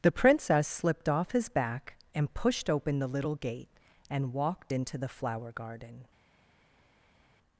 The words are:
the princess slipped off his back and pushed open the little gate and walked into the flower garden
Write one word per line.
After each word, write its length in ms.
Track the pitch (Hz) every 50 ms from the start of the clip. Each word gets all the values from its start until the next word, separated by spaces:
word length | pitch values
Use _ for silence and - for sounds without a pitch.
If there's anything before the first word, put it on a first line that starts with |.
| -
the 80 | 175
princess 560 | - - - 254 294 302 - - 160 147 151
slipped 400 | - - - - 170 156 - -
off 260 | 156 147 156 180 - -
his 140 | 247 226
back 480 | - - 147 123 117 117 127 - - - _ - - -
and 180 | 156 147 - -
pushed 380 | - - 247 247 - - -
open 260 | 156 143 - 151 143
the 100 | 139 139
little 280 | 127 131 139 135 151 151
gate 340 | 143 - 123 117 127 - _ _ - _ - _ _ _ -
and 240 | 143 139 139 127 123
walked 400 | 139 143 160 185 - - _
into 260 | 135 127 127 - -
the 120 | 135 135 127
flower 420 | - - - 120 113 113 120 117
garden 540 | 113 - 117 113 113 113 117 117 117 120 123 - _ _ _ _ _ _ _ _ _ _ _ _ _ _ _ _ _ _ _ _ _ _ _ _ _ _ _ _ _